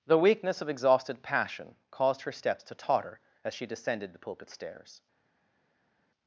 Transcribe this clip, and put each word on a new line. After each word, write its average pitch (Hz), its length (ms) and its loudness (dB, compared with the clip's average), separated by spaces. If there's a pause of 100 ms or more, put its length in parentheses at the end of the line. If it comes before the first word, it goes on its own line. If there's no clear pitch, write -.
The 160 100 6
weakness 185 440 2
of 156 80 -4
exhausted 131 520 2
passion - 540 -2 (160)
caused 135 300 0
her 139 100 -6
steps 117 340 -2
to - 100 -14
totter 101 460 -2 (240)
as 107 100 -4
she 120 120 -8
descended 107 480 -6
the 85 60 -20
pulpit 92 300 -12
stairs. - 520 -14 (1200)